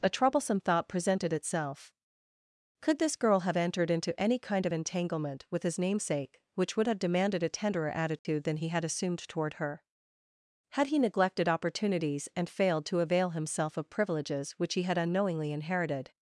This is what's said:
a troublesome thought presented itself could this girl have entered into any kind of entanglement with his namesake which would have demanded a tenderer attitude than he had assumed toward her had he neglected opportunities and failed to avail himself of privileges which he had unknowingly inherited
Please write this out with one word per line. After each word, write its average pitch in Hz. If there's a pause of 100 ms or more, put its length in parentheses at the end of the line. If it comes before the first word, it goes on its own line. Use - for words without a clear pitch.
a 190
troublesome 254
thought 170
presented 185
itself 151 (880)
could 311
this 311
girl 202
have 175
entered 175
into 165
any 233
kind 190
of 170
entanglement 160
with 175
his 175
namesake 180 (120)
which 185
would 220
have 214
demanded 180
a 160
tenderer 175
attitude 156
than 156
he 160
had 165
assumed 175
toward 156
her 147 (880)
had 277
he 294
neglected 185
opportunities 165
and 175
failed 170
to 175
avail 175
himself 156
of 156
privileges 151
which -
he 185
had 180
unknowingly 170
inherited 147 (220)